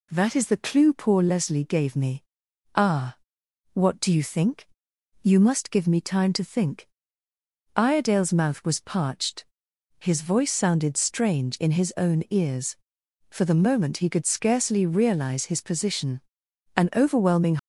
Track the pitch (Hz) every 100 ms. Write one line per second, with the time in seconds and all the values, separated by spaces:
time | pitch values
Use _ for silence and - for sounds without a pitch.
0 | _ 165 208 285 220 202 - 277 302 285
1 | - 196 175 180 - 147 147 165 139 139
2 | 131 135 _ _ _ _ _ - 202 147
3 | 127 - _ _ _ _ _ - 185 175
4 | - 160 143 170 190 285 _ _ _ _
5 | _ _ 190 190 214 269 - 202 170 170
6 | - 190 190 180 185 - 160 - - _
7 | _ _ _ _ _ _ _ - 240 302
8 | 233 202 185 170 156 143 165 151 - 190
9 | 139 123 - - _ _ _ _ _ _
10 | 185 160 160 208 277 - 190 165 151 143
11 | - - 226 147 127 - 160 160 180 -
12 | 180 160 - 202 160 127 131 - _ _
13 | _ _ _ - 175 165 208 262 147 151
14 | 175 175 - - 220 247 - 208 180 170
15 | 233 175 131 131 - 170 - 170 202 -
16 | 139 127 _ _ _ _ _ - 175 -
17 | 285 262 185 175 170 156